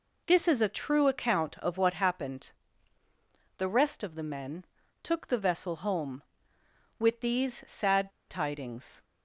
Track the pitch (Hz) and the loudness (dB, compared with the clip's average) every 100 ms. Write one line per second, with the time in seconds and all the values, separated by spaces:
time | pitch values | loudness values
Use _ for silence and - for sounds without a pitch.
0 | _ _ - 349 - 247 208 - - 294 | _ _ 4 4 6 2 2 -2 0 4
1 | 285 262 247 185 160 - - 175 185 170 | 4 2 0 0 0 -2 -4 2 0 2
2 | 185 - 139 131 - _ _ _ _ _ | 0 0 -8 -8 -12 _ _ _ _ _
3 | _ _ _ _ _ _ 190 220 285 - | _ _ _ _ _ _ 0 2 2 0
4 | 185 160 156 143 135 170 - _ _ _ | -8 -6 -6 -6 -8 -10 -12 _ _ _
5 | - 330 - 233 190 165 185 165 196 180 | -4 -4 -2 0 0 -2 -4 -4 -2 -2
6 | 143 131 _ _ _ _ _ _ _ _ | -4 -8 _ _ _ _ _ _ _ _
7 | 226 226 240 240 262 - - - 202 196 | 2 2 -2 0 -2 -4 -18 -2 2 2
8 | 196 _ _ 185 147 147 123 117 - - | 0 _ _ -4 -4 -4 -6 -8 -12 -20
9 | _ _ | _ _